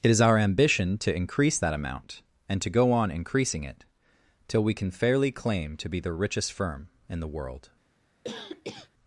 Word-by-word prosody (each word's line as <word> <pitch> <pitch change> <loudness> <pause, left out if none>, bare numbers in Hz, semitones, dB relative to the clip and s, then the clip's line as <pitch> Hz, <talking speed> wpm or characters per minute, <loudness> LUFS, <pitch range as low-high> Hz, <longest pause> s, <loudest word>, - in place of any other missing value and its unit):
It 115 - +6
is 115 -1 +6
our 115 -1 +7
ambition 100 -2 +3
to - - -1
increase 145 - +1
that 80 -3 -1
amount 65 -3 -9 0.3
and 100 0 -1
to - - -4
go 125 +1 +4
on 110 -6 +1
increasing 85 - -2
it 70 - -14 0.6
till 110 -1 +1
we 110 0 +1
can 95 -2 -5
fairly 125 +9 +2
claim 95 -11 -4
to - - -8
be 90 - -4
the 85 -1 -5
richest 100 +4 -2
Firm - - -6 0.2
in 85 - -7
the 80 - -7
world. 75 -5 -11
100 Hz, 180 wpm, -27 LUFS, 85-115 Hz, 0.6 s, our